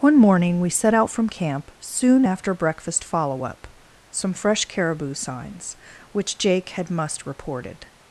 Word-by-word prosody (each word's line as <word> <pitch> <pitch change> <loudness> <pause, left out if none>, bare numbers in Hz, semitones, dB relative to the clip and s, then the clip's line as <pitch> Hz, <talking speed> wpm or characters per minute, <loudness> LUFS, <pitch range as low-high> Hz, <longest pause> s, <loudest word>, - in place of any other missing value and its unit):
"One 290 +1 +7
morning 180 -6 +6
we 175 -1 0
set 220 +6 +4
out 220 0 +4
from 225 -2 0
camp 150 -9 -5
soon 255 +1 +4
after 190 -4 +1
breakfast 165 -1 -1
follow 140 -6 -3
up 120 -4 -10 0.4
some 195 - -2
fresh 210 +4 +1
caribou 160 -6 -3
signs 175 +8 -8 0.4
which 200 -2 -3
Jake 185 -2 +1
had 185 -2 -7
must 160 -3 -4
reported. 135 -2 -10
180 Hz, 155 wpm, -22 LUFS, 160-205 Hz, 0.4 s, One